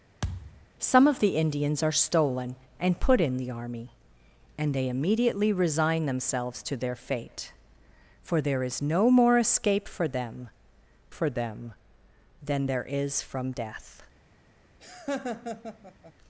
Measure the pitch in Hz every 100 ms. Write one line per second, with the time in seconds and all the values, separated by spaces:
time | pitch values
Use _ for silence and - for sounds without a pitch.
0 | _ _ - - - - - _ - 254
1 | 277 269 202 156 160 143 147 147 156 -
2 | - 170 147 127 127 127 - - 180 180
3 | - 254 135 127 127 120 120 117 120 _
4 | _ _ - _ - - 151 135 131 123
5 | 160 220 240 - 214 185 175 147 160 165
6 | 151 127 - 127 123 - - 127 123 123
7 | - 123 117 - - - _ - - -
8 | - _ - 165 143 135 127 - 143 165
9 | 233 247 240 240 226 - 208 202 - -
10 | 160 127 120 123 123 _ - _ _ _
11 | _ - 156 123 117 110 117 - _ _
12 | - _ _ - 143 143 135 127 - 139
13 | 139 - - 131 131 127 110 - - -
14 | - _ _ _ _ _ _ _ - -
15 | - 277 254 214 233 202 226 - 196 -
16 | 165 _